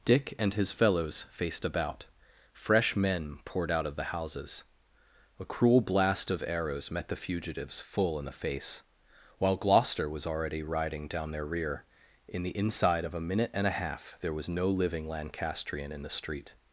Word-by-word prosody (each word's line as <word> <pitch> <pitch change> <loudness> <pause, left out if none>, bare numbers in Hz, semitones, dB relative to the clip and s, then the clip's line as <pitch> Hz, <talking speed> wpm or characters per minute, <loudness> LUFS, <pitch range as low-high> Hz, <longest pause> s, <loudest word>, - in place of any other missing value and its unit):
Dick 130 +3 +4
and 100 -2 +1
his 100 -2 +5
fellows 85 -9 +3
faced - - -1
about, - - -3 0.5
fresh 110 +2 +3
men 90 -7 -1
poured - - -3
out 80 -1 +1
of 70 - -5
the - - -4
houses; 80 -2 -5 0.8
a - - -9
cruel 120 +1 +6
blast 95 -3 +3
of - - -2
arrows 75 -4 -3
met - - -5
the - - -4
fugitives 85 -2 -4
full 90 -6 -1
in 70 - -7
the 70 - -8
face, 70 - -1 0.6
while 95 0 +3
Gloucester 75 - +4
was 75 -1 -5
already 80 -1 -3
riding 80 -1 -4
down 80 -1 -5
their 75 -1 -5
rear; 80 +1 -4 0.4
in 90 - -5
the 90 +3 -5
inside 95 -5 +7
of 85 - -6
a 85 - -5
minute 100 +8 -1
and 100 +1 0
a 95 - +1
half - - -6
there 80 - -3
was 75 0 -5
no 90 +2 -1
living 90 -4 0
Lancastrian 75 -2 -5
in 75 -2 -9
the - - -9
street. 75 -3 -4
85 Hz, 180 wpm, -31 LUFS, 75-95 Hz, 0.8 s, inside